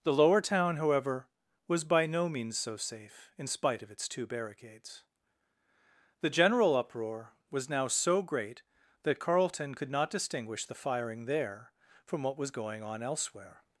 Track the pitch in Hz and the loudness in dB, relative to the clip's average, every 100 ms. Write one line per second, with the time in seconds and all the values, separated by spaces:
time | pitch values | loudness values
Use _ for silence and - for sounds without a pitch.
0 | 160 139 151 208 - 196 175 156 156 139 | 2 6 8 6 4 0 2 2 2 2
1 | 135 131 - _ _ _ - 170 156 165 | 2 -4 -8 _ _ _ -2 -2 4 4
2 | 160 165 175 143 113 110 - 107 - 113 | 4 0 0 -2 -4 -4 -6 -6 -8 -10
3 | 104 - - - 135 - 143 117 104 104 | -16 -20 -20 -12 -8 0 0 0 -8 -10
4 | - - 113 120 110 101 117 110 - - | -8 -6 -6 -6 -8 -12 -20 -20 -20 -20
5 | _ _ _ _ _ _ _ _ _ _ | _ _ _ _ _ _ _ _ _ _
6 | _ _ 160 151 180 240 196 131 120 120 | _ _ -2 4 4 6 6 4 0 -6
7 | 110 113 113 _ _ 139 131 139 131 - | -6 -8 -14 _ _ -6 -2 -2 0 0
8 | 175 185 180 135 104 123 _ _ _ _ | 2 2 2 -4 -4 -12 _ _ _ _
9 | 156 135 - 175 185 - 143 135 139 139 | -2 0 4 4 4 0 -8 -6 -4 -2
10 | 156 202 - 147 110 107 - 120 139 123 | -2 -2 -4 -6 -6 -8 -8 -6 -2 -2
11 | 120 113 117 151 113 101 120 _ _ - | -2 -6 -2 -2 -2 -8 -18 _ _ -20
12 | - 160 131 139 139 135 107 107 107 110 | -8 -4 -4 -4 -6 -6 -6 -8 -8 -6
13 | 120 156 - 104 92 82 _ _ | -6 -4 -6 -10 -20 -20 _ _